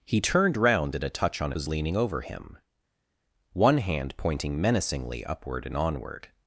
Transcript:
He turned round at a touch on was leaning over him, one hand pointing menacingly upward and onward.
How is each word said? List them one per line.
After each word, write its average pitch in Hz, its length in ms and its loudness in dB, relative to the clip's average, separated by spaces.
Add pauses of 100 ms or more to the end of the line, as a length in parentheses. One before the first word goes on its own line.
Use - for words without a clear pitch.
He 107 160 2
turned 185 360 2
round 101 380 4
at 71 80 -2
a 69 60 -2
touch - 320 -2
on 73 120 0
was 73 160 -4
leaning 78 280 0
over 98 260 0
him, 50 380 -12 (920)
one 123 260 4
hand 76 380 -2
pointing 76 460 -2
menacingly 69 640 0
upward 65 420 -8
and 65 100 -6
onward. 76 520 -4 (180)